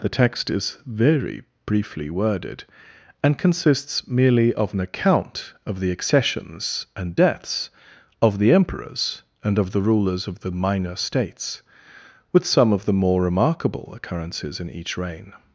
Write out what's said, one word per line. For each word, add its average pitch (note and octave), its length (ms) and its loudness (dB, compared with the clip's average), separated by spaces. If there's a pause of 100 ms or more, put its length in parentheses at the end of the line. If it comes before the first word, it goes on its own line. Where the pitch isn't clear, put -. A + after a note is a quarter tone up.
The G2 80 -2
text - 400 0
is - 380 -4
very A2 560 0 (240)
briefly G2+ 420 -2
worded, G2 540 -4 (600)
and C#3+ 160 2
consists - 720 0
merely B2 460 4
of G#2+ 200 -2
an G2 80 -2
account - 760 -2 (120)
of F#2+ 140 -6
the F#2 100 0
accessions - 960 -2 (100)
and F2+ 200 -6
deaths - 560 0 (500)
of G#2 180 4
the G#2 140 6
emperors - 680 0 (200)
and G#2 160 2
of F#2+ 140 0
the G2+ 80 2
rulers G2 480 2
of F#2 120 -10
the F#2 120 -6
minor F#2 440 -2
states, - 680 -6 (720)
with F3 100 6
some A2+ 300 4
of G2 100 -2
the G#2 80 2
more F#2 300 4
remarkable F#2+ 720 0
occurrences E2 680 -8
in E2+ 80 -8
each E2+ 300 -10
reign. F2+ 340 -8 (240)